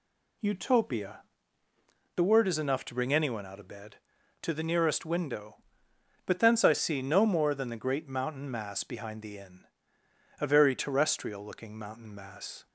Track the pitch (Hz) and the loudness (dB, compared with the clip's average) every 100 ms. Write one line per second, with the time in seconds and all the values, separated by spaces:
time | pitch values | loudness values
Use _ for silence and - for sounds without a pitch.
0 | _ _ _ _ 202 196 - 247 - 110 | _ _ _ _ -4 -4 2 2 4 -4
1 | 98 101 _ _ _ _ _ _ _ _ | -6 -12 _ _ _ _ _ _ _ _
2 | _ - 180 220 196 151 147 131 - 123 | _ 0 4 6 4 0 0 0 0 -2
3 | 123 147 151 110 95 98 92 101 104 - | 2 2 2 -4 -6 -12 -12 -14 -14 -18
4 | _ _ _ _ - 147 160 170 165 - | _ _ _ _ -6 -4 0 2 2 0
5 | 160 170 156 110 104 - _ _ _ _ | -2 -2 -2 -6 -8 -18 _ _ _ _
6 | _ _ - 180 226 233 175 147 - 139 | _ _ -2 4 4 6 4 4 0 -2
7 | 135 165 220 175 151 139 123 117 127 139 | 2 4 4 4 2 0 -4 -2 -2 -2
8 | 156 131 139 139 139 120 104 98 - 117 | -2 -4 -4 -4 -6 -6 -6 -8 -8 -8
9 | 113 110 104 101 95 90 _ _ _ _ | -8 -8 -10 -12 -14 -18 _ _ _ _
10 | _ _ _ - 143 147 143 127 - 135 | _ _ _ -6 2 6 6 2 -2 0
11 | 147 - 117 101 104 95 107 107 104 113 | 0 0 -6 -8 -10 -12 -12 -10 -10 -12
12 | 110 101 98 98 - - _ | -14 -14 -14 -12 -12 -14 _